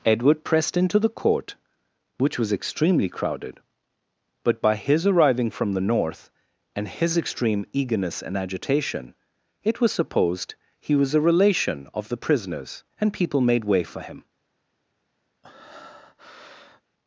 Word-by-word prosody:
Edward 135 Hz, +8 st, +4 dB
pressed 160 Hz, +2 st, +1 dB
into 185 Hz, +3 st, +3 dB
the 220 Hz, +1 st, +1 dB
court, 450 Hz, -, -1 dB, 0.6 s
which 135 Hz, 0 st, 0 dB
was 110 Hz, -3 st, -1 dB
extremely 155 Hz, -, +1 dB
crowded; 90 Hz, -, -6 dB, 0.8 s
but -, -, +1 dB
by 110 Hz, 0 st, +3 dB
his 145 Hz, -, +1 dB
arriving 135 Hz, -, +4 dB
from 100 Hz, -, -2 dB
the 95 Hz, 0 st, -1 dB
north, 115 Hz, -8 st, -2 dB, 0.4 s
and 105 Hz, +1 st, -4 dB
his 170 Hz, +6 st, 0 dB
extreme 110 Hz, -10 st, -2 dB
eagerness 115 Hz, -11 st, -2 dB
and 95 Hz, -, -7 dB
agitation, 95 Hz, -, -2 dB, 0.5 s
it 220 Hz, +3 st, -1 dB
was 230 Hz, -2 st, +3 dB
supposed 90 Hz, -, -1 dB, 0.2 s
he 150 Hz, -, 0 dB
was 140 Hz, 0 st, +2 dB
a 155 Hz, -, +4 dB
relation 170 Hz, -, +3 dB
of 105 Hz, 0 st, -6 dB
the 120 Hz, -, -3 dB
prisoners, 100 Hz, -, -3 dB, 0.2 s
and 215 Hz, -1 st, +1 dB
people 170 Hz, -8 st, 0 dB
made 120 Hz, -2 st, +3 dB
way 100 Hz, -4 st, +2 dB
for 80 Hz, -, -11 dB
him. -, -, -14 dB
130 Hz, 135 wpm, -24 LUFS, 100-165 Hz, 0.8 s, Edward